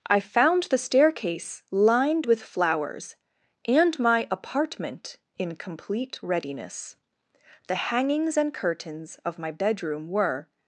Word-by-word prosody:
I 205 - +5
found 245 - +4
the 260 -7 +1
staircase 255 - +2
lined 245 +11 +4
with 230 -4 +3
flowers, 165 -7 -2 0.5
and 320 +5 +4
my 235 -1 +3
apartment 285 +11 -4 0.2
in 170 -3 -5
complete 205 +10 -7
readiness. 165 -6 -5 0.7
The - - -1
hangings 290 +6 0
and 295 0 +2
curtains 160 -2 -6
of 170 0 -5
my 160 -1 -5
bedroom 160 -4 -3
were 175 -7 -1
210 Hz, 120 wpm, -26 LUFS, 170-265 Hz, 0.7 s, I